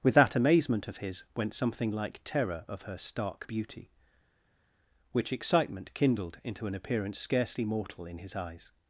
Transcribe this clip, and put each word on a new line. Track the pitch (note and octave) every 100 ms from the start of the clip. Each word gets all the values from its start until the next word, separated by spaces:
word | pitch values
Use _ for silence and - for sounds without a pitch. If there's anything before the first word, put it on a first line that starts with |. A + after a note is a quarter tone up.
With | -
that | D3 A#2+
amazement | B2+ C3 E3+ D3 A2 G2+
of | -
his | G2 F2+ -
went | - G#2+
something | - A#2+ - A2+
like | G#2+ G#2 -
terror | - D3 A2 E2 -
of | G2
her | - F#2
stark | - - G2+ - -
beauty, | A2 G#2+ - - _ _ _ _ _ _ _ _ _ _ _ _
which | B2 -
excitement | B2+ - F3 D3 F#2+ -
kindled | - C#3 A2 F2 -
into | A#2+ G#2 G#2+
an |
appearance | F#2+ - A#2 G2+ G2+
scarcely | - B2+ A#2+ - G#2+
mortal | A2 F#2+ - E2+
in | F2
his | F#2
eyes. | G2+ F2 E2 - _